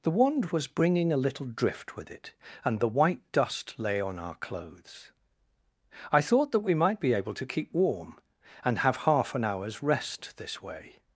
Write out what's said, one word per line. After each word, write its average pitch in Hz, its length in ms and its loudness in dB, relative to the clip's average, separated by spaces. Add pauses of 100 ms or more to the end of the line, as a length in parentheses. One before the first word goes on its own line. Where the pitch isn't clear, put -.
The 165 80 2
wand 247 400 2
was 156 160 -2
bringing 170 460 2
a 143 40 2
little 135 280 -2
drift - 500 -2
with 82 140 -12
it - 240 -16 (320)
and 113 140 0
the 117 80 4
white 139 340 2 (100)
dust - 460 -2
lay 101 240 -2
on 98 160 -4
our 85 180 -8
clothes. - 760 -12 (1000)
I 147 100 6
thought 277 300 4
that 214 100 2
we 196 120 0
might 196 260 2
be 127 140 2
able 104 220 -2
to 131 100 -6
keep - 280 -6
warm 143 460 0 (440)
and 117 160 2
have 131 180 2
half 147 380 2
an 123 80 0
hour's 104 400 -4
rest - 540 -2
this - 240 -12
way. - 400 -14 (140)